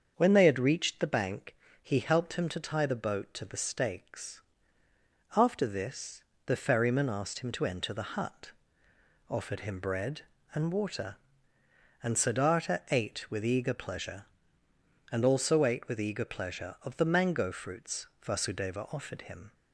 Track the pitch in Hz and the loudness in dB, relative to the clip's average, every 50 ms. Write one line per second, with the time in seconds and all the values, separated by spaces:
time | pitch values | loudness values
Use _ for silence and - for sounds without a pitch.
0 | _ _ _ - 175 185 202 208 185 160 127 127 123 135 160 175 - - - _ | _ _ _ 4 6 8 10 10 10 10 8 8 4 4 4 4 0 -4 -2 _
1 | 170 151 135 120 101 92 98 - _ - _ _ _ - - _ _ - 143 127 | -2 0 2 0 0 0 -4 -8 _ -16 _ _ _ -20 -20 _ _ 0 0 0
2 | - - 160 170 175 - - - 175 156 - 165 - - 151 156 151 135 131 113 | 4 4 2 2 2 0 -4 -4 -4 -2 -4 -6 -6 -4 0 0 2 0 0 -2
3 | - 107 101 98 107 _ _ - 107 98 - - - - - - 135 110 90 92 | -2 -2 -2 -2 -4 _ _ -12 -12 -10 -6 -6 -6 -6 -2 -2 -2 -2 -2 -8
4 | _ _ - - - - - - _ _ _ _ _ _ _ _ _ _ _ _ | _ _ -16 -14 -14 -14 -16 -18 _ _ _ _ _ _ _ _ _ _ _ _
5 | _ _ _ _ _ _ - 208 233 247 - - 139 110 98 98 92 127 - - | _ _ _ _ _ _ 4 4 4 4 4 -2 -2 -2 0 -4 -4 -4 -6 -10
6 | - - - - _ _ _ _ _ - 127 - - - 131 113 117 120 123 139 | -12 -14 -14 -18 _ _ _ _ _ -2 -2 0 2 2 2 4 4 2 2 2
7 | 143 131 104 101 101 - - - - 123 113 - 156 104 90 90 - - 101 107 | 0 -2 -2 -4 -6 -6 -8 -8 -8 -8 -4 -4 -4 -4 -4 -6 -8 -8 -6 -8
8 | 104 - - 208 180 - _ _ - - - _ _ _ _ _ _ _ _ _ | -8 -6 -6 -6 -6 -6 _ _ -20 -20 -20 _ _ _ _ _ _ _ _ _
9 | _ _ _ _ _ _ - 113 - - 104 92 92 104 98 92 92 95 95 92 | _ _ _ _ _ _ -6 -6 -4 -6 -8 -6 -6 -8 -8 -4 -4 -4 -2 -2
10 | 98 123 156 - - _ _ _ _ _ - 160 156 170 175 202 208 180 - - | -4 -6 -6 -8 -14 _ _ _ _ _ -4 -2 -2 0 0 -2 -4 -4 -6 -8
11 | 101 98 95 _ _ _ _ _ _ _ _ _ _ _ _ _ _ _ _ _ | -8 -8 -10 _ _ _ _ _ _ _ _ _ _ _ _ _ _ _ _ _
12 | - 117 117 - - 127 110 127 139 156 170 165 - - 180 170 - - - 127 | -4 -2 0 2 2 2 2 4 4 4 4 2 0 -2 -4 -4 -2 0 0 0
13 | 107 104 - - - - 113 107 104 117 123 131 123 131 127 - - - 92 90 | 0 -2 -8 -14 -10 -6 -6 -2 0 2 2 2 0 -2 -4 -4 -6 -8 -8 -6
14 | - - 87 98 - _ _ _ _ _ _ _ _ _ _ _ _ _ _ _ | -8 -8 -10 -12 -16 _ _ _ _ _ _ _ _ _ _ _ _ _ _ _
15 | _ - - 117 117 131 135 131 - - 160 156 147 120 120 - - - 123 107 | _ -4 -2 2 4 4 4 4 4 4 4 4 4 4 2 -2 -4 -6 -4 -2
16 | 104 107 101 123 113 - - - 98 90 - - 90 90 - _ - 135 - - | -2 -2 -2 -4 -6 -6 -4 -6 -6 -6 -6 -8 -10 -10 -12 _ -10 -10 -2 0
17 | 165 160 170 180 185 185 165 127 101 92 87 - - - 92 - _ - - - | 0 2 4 2 2 2 2 0 -2 -2 -2 -8 -10 -10 -12 -12 _ -8 -8 -8
18 | - - _ _ - - 107 95 - - 95 98 98 95 90 101 - - - 139 | -8 -14 _ _ -6 -4 -2 -2 -2 -4 -4 -4 -4 -4 -6 -8 -8 -8 -8 -10
19 | - - - - - - 90 90 101 107 _ _ _ _ | -8 -10 -12 -12 -12 -14 -16 -16 -16 -20 _ _ _ _